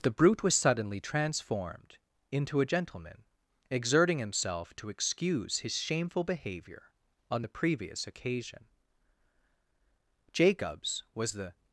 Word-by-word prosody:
The - - +3
brute 175 - +6
was 190 -5 +5
suddenly 105 -5 +3
transformed 150 - -3 0.3
into 140 +1 0
a 140 - +5
gentleman, 135 - -4 0.5
exerting 150 +8 +4
himself 95 -7 -3
to 105 - -10
excuse 170 - -1
his - - -3
shameful 175 +3 -1
behavior 140 - -7 0.4
on 120 0 -2
the 110 - -8
previous 165 -2 -2
occasion. 125 -2 -7 1.6
Jacobs 185 +3 +2
was 110 -1 -2
the 100 -3 -9
135 Hz, 115 wpm, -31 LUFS, 105-170 Hz, 1.6 s, brute